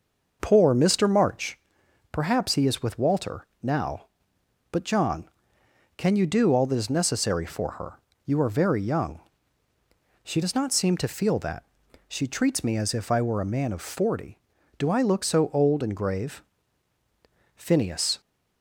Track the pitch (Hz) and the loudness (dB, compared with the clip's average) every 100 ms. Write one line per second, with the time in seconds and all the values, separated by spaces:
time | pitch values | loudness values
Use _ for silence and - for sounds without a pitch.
0 | _ _ _ _ - 214 160 123 175 - | _ _ _ _ 4 6 6 6 4 4
1 | 202 202 151 - - - _ _ _ _ | 2 4 2 0 -12 -12 _ _ _ _
2 | _ - 151 247 196 - 135 127 117 - | _ -6 0 0 0 0 0 0 -4 -2
3 | 139 190 - - - _ 120 143 87 - | 0 0 -4 -10 -14 _ -4 -2 -4 -8
4 | _ _ _ _ _ _ _ 170 - 214 | _ _ _ _ _ _ _ -8 -2 0
5 | 135 85 - _ _ _ _ _ _ - | 0 -2 -8 _ _ _ _ _ _ -4
6 | 175 202 180 220 220 127 131 127 104 151 | 0 2 2 2 4 4 2 0 0 0
7 | 175 120 110 87 82 - 90 - - - | 0 -2 0 -2 -2 -6 -8 -8 -14 -14
8 | _ _ - 143 131 110 190 120 98 156 | _ _ -4 0 0 0 0 0 0 -2
9 | 87 76 _ _ _ _ _ _ _ _ | -4 -8 _ _ _ _ _ _ _ _
10 | _ _ - 165 180 254 269 - 185 180 | _ _ -6 -4 -2 -2 -2 0 0 0
11 | 135 - 208 127 82 80 _ _ _ - | -2 -2 -2 0 -4 -8 _ _ _ -20
12 | _ - 131 - 254 - 117 110 107 117 | _ -6 -6 0 0 0 -2 -2 -2 -4
13 | - 120 120 107 98 123 135 90 - - | 0 0 2 0 -2 -2 -2 -4 -10 -2
14 | 214 127 76 - _ _ _ _ 143 220 | -2 -2 -8 -20 _ _ _ _ 0 2
15 | 240 190 - 160 156 143 143 147 117 98 | 2 0 2 2 2 4 4 2 -2 -2
16 | 101 95 131 - _ _ _ _ _ _ | -2 -2 -6 -10 _ _ _ _ _ _
17 | _ _ _ _ _ _ - 170 95 78 | _ _ _ _ _ _ 2 2 2 -2
18 | - - _ _ _ _ | -4 -4 _ _ _ _